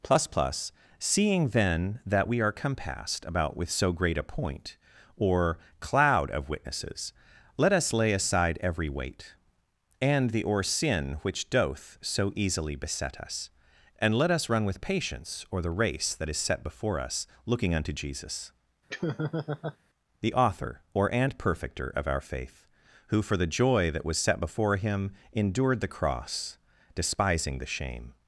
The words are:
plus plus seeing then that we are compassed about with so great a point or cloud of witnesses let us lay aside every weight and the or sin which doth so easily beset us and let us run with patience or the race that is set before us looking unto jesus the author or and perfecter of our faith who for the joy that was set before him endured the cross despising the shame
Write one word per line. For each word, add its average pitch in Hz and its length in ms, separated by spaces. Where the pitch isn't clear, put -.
plus 151 240
plus - 440
seeing 190 500
then 98 560
that 98 240
we 117 140
are 104 120
compassed - 720
about 82 320
with 82 140
so 92 220
great 82 260
a - 40
point - 540
or 90 420
cloud 131 500
of 69 180
witnesses - 640
let 185 160
us 170 200
lay 110 200
aside 87 460
every 85 300
weight 67 460
and 135 300
the 110 140
or 101 180
sin 78 600
which - 280
doth 87 500
so - 360
easily 82 400
beset - 440
us - 300
and 110 160
let 156 160
us 160 200
run 110 160
with 95 160
patience - 720
or 90 120
the 85 80
race 90 440
that 78 140
is 76 80
set - 260
before 104 360
us - 280
looking 104 260
unto 78 200
jesus - 600
the 110 100
author 101 500
or 98 180
and 127 240
perfecter - 540
of 67 180
our 69 140
faith - 440
who 107 120
for 104 160
the 87 100
joy 107 440
that 76 160
was 82 120
set - 220
before 101 380
him 98 340
endured 110 480
the 95 60
cross - 680
despising 82 640
the 65 80
shame 60 480